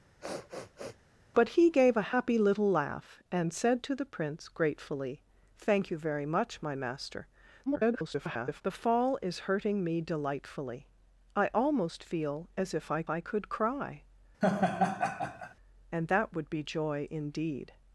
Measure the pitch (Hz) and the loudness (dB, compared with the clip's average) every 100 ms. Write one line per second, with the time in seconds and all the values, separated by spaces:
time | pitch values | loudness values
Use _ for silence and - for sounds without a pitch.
0 | _ _ - - - - - - - - | _ _ -10 -10 -10 -14 -14 -14 -14 -14
1 | _ _ _ - 233 - 339 294 254 226 | _ _ _ 2 4 6 6 8 6 4
2 | 185 254 247 233 202 202 208 170 143 - | 2 0 2 4 4 4 4 4 0 -6
3 | - - _ 180 170 - 233 247 - 269 | -12 -20 _ -2 -2 0 2 2 -2 -6
4 | 277 - 151 160 - - 160 135 - 143 | -6 -4 -4 -4 -12 0 0 0 -8 -6
5 | 135 139 _ _ _ - - 202 - 165 | -6 -8 _ _ _ -6 2 2 2 -4
6 | 156 147 147 170 240 - 151 135 127 135 | -2 -2 0 0 -2 -4 -6 -4 -4 -6
7 | - - - _ - - 262 285 226 233 | -10 -12 -14 _ -20 -10 -4 2 2 0
8 | 160 143 170 120 127 - 196 - 233 233 | -4 -4 -4 -4 -4 -4 -6 -2 2 2
9 | 254 269 185 170 - 196 208 202 170 170 | 2 0 -4 -6 -2 0 2 0 0 -2
10 | 165 160 143 139 - - 131 127 - _ | -2 -2 -2 -4 -6 -8 -8 -8 -14 _
11 | _ _ _ - 202 202 285 285 170 - | _ _ _ 0 2 4 4 2 0 -4
12 | - 165 151 147 175 - 190 160 - 151 | -6 -2 -2 -4 -6 -4 -2 -2 -2 -2
13 | 160 165 - 208 - - 220 277 135 147 | -2 -4 -2 -4 -4 -2 0 0 -8 -10
14 | - - - _ 196 - 190 - 180 - | -20 -20 -20 _ 0 4 0 2 0 2
15 | - - - - - - - - - 170 | -4 -2 -8 -8 -16 -18 -20 -20 -6 -4
16 | 165 190 240 170 151 156 147 160 151 147 | 2 2 2 -4 -4 -6 -4 -2 -2 -2
17 | 147 160 147 147 160 135 - - _ | -4 -6 -4 -4 -4 -4 -10 -18 _